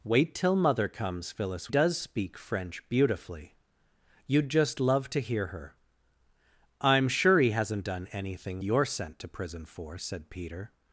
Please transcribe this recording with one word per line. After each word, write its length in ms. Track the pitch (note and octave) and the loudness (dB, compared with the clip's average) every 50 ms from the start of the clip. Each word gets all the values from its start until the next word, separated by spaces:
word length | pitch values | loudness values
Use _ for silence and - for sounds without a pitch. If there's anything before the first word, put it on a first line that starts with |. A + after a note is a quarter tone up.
| _ | _
"Wait 300 | G#2+ A2+ C3 F3 E3 - | 4 4 4 4 4 0
till 220 | - - F3+ F#3+ | 0 0 2 4
Mother 320 | F#3+ F3+ D3+ B2+ A#2 G#2 | 4 4 4 4 2 0
comes," 440 | G2 - - A2+ F#2+ F2+ F2 E2+ - | -2 -2 -4 -4 -4 -4 -4 -8 -10
Phyllis 400 | - - G#2 F#2+ F#2 F2 - | -6 -4 -4 -4 -4 -6 -6
does 320 | - - C#3 D#3 F3 F3 - | 0 2 4 4 4 2 -2
speak 360 | - - _ - G2 F2+ - | -8 -6 _ -4 -4 -4 -8
French 520 | - - - A#2 F#2+ F#2 F2+ - - _ _ | -18 -8 -4 -4 -4 -4 -6 -10 -14 _ _
beautifully. 680 | A#2+ B2+ C#3 B2+ G#2 E2 - - F2 D#2 D#2 - _ _ _ _ _ _ _ _ _ _ _ _ _ _ _ | 2 2 4 4 2 -4 -6 -12 -12 -12 -14 -18 _ _ _ _ _ _ _ _ _ _ _ _ _ _ _
You'd 240 | - C3+ D3+ D3 C3+ | 0 2 2 2 2
just 300 | D3 D#3 D3+ C#3+ - - | 2 2 2 2 0 0
love 280 | C3 B2+ C3 C#3 C3 - | 2 2 2 2 0 -2
to 100 | - D3 | -4 -4
hear 280 | A#2 G#2+ A#2+ G#2+ G2 F2 | -2 -2 -2 -2 -2 -4
her." 280 | - E2+ C#2+ C2+ _ _ _ _ _ _ _ _ _ _ _ _ _ _ _ _ _ _ _ _ _ _ | -6 -12 -12 -14 _ _ _ _ _ _ _ _ _ _ _ _ _ _ _ _ _ _ _ _ _ _
"I'm 280 | - C3+ C3+ C3+ C3 B2+ | 4 4 6 6 4 2
sure 300 | C3 - - F#3 F#3+ F3 | 2 4 6 6 6 6
he 140 | C3+ A#2 | 6 4
hasn't 320 | G#2 A2+ A2 G#2+ A2 G2+ F2+ | 2 0 -2 -2 -2 -4 -2
done 240 | G2+ F#2 F2+ F2+ - | -4 -4 -6 -6 -8
anything 520 | - G2+ G2 F#2+ F#2 F2 - G2+ F#2 F#2+ | -8 -8 -6 -6 -8 -8 -8 -8 -6 -4
you're 240 | F#2+ G2 A2 C3+ C#3+ | -2 0 2 2 2
sent 340 | - - - F2+ D#2 D#2 _ | 0 -4 -8 -8 -8 -10 _
to 80 | - | -16
prison 380 | - - - F#2+ E2 E2 E2 D#2+ | -14 -8 -8 -8 -6 -8 -10 -12
for," 320 | - - - E2 D2+ D#2+ | -12 -12 -12 -12 -10 -10
said 320 | F#2 - - G2 F2 D#2 _ | -12 -8 -8 -8 -8 -10 _
Peter. 420 | - F#2 F2 D#2+ D#2+ F2+ G2+ - _ _ _ _ | -10 -10 -10 -8 -8 -10 -12 -12 _ _ _ _